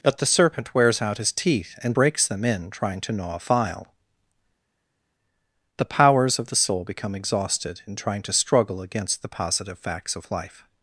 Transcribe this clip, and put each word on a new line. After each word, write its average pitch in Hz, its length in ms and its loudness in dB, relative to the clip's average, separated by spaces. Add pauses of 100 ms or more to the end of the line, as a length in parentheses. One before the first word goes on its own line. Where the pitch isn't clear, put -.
But 135 140 2
the - 80 -2
serpent - 480 2
wears 120 280 4
out 107 160 -2
his 107 140 -2
teeth - 520 -2
and 120 120 0
breaks 135 360 2
them 101 160 -4
in 98 260 -2
trying 95 320 -4
to - 100 -6
gnaw 90 240 -4
a 87 40 -8
file; - 540 0 (1800)
the - 80 -2
powers 135 540 6
of 117 100 -8
the 127 60 -8
soul 92 300 0
become 98 320 -6
exhausted 95 720 -4
in 101 80 -10
trying 101 280 -4
to 98 100 -4
struggle 104 480 2
against 95 400 -6
the - 80 -10
positive 92 500 -4
facts - 360 -6
of - 160 -10
life. 90 340 -8 (180)